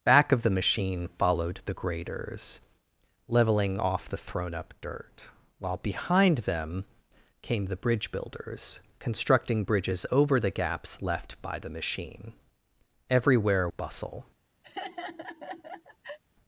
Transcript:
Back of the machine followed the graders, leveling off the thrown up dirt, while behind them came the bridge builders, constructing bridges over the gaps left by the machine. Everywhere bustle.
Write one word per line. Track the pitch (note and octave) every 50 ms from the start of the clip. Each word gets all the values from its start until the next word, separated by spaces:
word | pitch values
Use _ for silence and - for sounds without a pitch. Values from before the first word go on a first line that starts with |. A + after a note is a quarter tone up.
| _
Back | B2 B2+ C#3+ D3 -
of | C3+ A#2
the | - A2
machine | F#2+ F#2 - - - - G2 F#2+ F#2 F2 F2 E2 - -
followed | G2 F2+ F2 E2 E2 E2+ F2 - -
the | - F#2+
graders, | - - F2+ E2 E2+ E2+ - E2+ - - - - G#2+ - - - - _ _ _ _ _ _ _ _ _ _ _ _ _
leveling | - A#2 A#2+ A#2 A2 G#2+ G#2 G2+ G2 F#2+ G2+
off | - F#2+ F#2 - -
the | - -
thrown | - - - - F2+ F2+ F2 E2
up | E2 - - - _
dirt, | - D#2 - - - - _ - - - - _ _ _ _
while | _ F#2+ F2+ F2+
behind | F#2 - G#2+ F#2+ - - - F3 F#3+ G3 F#3+ D#3+ A#2+
them | - - E2+ D#2+ D#2+ D#2 F2+ F#2+ - - _ _ _ _ _ - _ _ _ _
came | - - B2 G#2 G2
the | F#2 G#2
bridge | - - A#2+ A#2 A2 - -
builders, | - F#2+ - - - - - - A2 - - - - - - _ _ _
constructing | - A#2 A2+ - - - C3 A#2+ - - A#2 A2 G2+
bridges | - A2 G2 - - F#2 F2+ - -
over | - C3+ D3 C#3+ C#3 B2
the | G#2+ G2
gaps | - - F2+ D#2 E2 - - - - -
left | F#2+ F2+ E2+ E2+ - - - -
by | - F2 E2+ D#2+
the | - F2
machine. | D#2 E2 D#2 - - - E2 C#2 - - - - - _ _ _ _ _ _ _ _ _ _ _ _ _ _ _
Everywhere | B2+ B2+ - C#3+ C3 A#2 G2+ G#2 G2 F#2+ F2+
bustle. | E2+ - - F2 D#2+ - - - - - - - _ _ _ _ _ _ _ _ - - - G4+ - - F4 F4 - E4+ E4 F4+ F#4 - _ - - F#4 E4 - D#5 - E4+ _ - - _ _ - D5 D5+ _ _ _ _ _